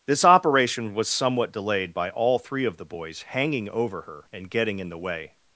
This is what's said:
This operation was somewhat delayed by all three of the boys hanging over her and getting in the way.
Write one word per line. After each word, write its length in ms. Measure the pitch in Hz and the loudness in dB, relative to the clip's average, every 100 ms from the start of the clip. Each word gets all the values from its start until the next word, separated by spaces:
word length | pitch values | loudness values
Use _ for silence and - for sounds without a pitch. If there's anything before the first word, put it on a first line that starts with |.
| - | 0
This 180 | 143 | 6
operation 680 | 180 180 170 135 123 - 113 | 8 8 8 4 2 -2 -4
was 120 | 101 107 | -4 -2
somewhat 460 | - 131 123 113 | 0 0 0 -2
delayed 400 | 110 101 101 92 | -4 -2 -2 -2
by 160 | 85 90 | -4 -4
all 300 | - 117 123 | 0 0 0
three 260 | - 135 | -2 -4
of 120 | 123 82 | -4 -4
the 80 | |
boys 360 | 87 85 80 80 | -14 -12 -12 -12
hanging 480 | - 127 147 139 101 | -8 -4 -2 -2 -4
over 320 | 113 117 92 | -4 -4 -6
her 240 | 80 76 - | -12 -20 -16
and 160 | 95 92 | -16 -6
getting 300 | 113 110 98 | -2 -2 -4
in 100 | 90 | -8
the 80 | 85 | -8
way. 380 | 90 82 80 _ _ | -8 -8 -10 _ _